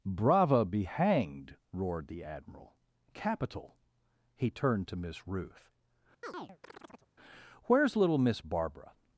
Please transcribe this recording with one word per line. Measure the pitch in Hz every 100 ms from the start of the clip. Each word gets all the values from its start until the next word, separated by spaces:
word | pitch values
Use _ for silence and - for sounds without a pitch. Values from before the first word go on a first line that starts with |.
"Brava | 101 92 117 190 170 127
be | 98 104
hanged!" | 92 - 190 175 82 69 67 - _
roared | 90 92 85 71
the | 82
Admiral. | 76 73 - 65 - _ _ _ _
"Capital!" | - 208 220 127 - - _ _ _ _ _ _
He | _ 123
turned | - 139 107 90
to |
Miss | 90 87 80 -
Ruth. | 95 82 - _ _ _ _ _ _ 466 370 349 170 - - - - _ _ - - - -
"Where's | - 247 285 220
little | 185 151
Miss | 127 107
Barbara?" | - 85 80 76 - _ _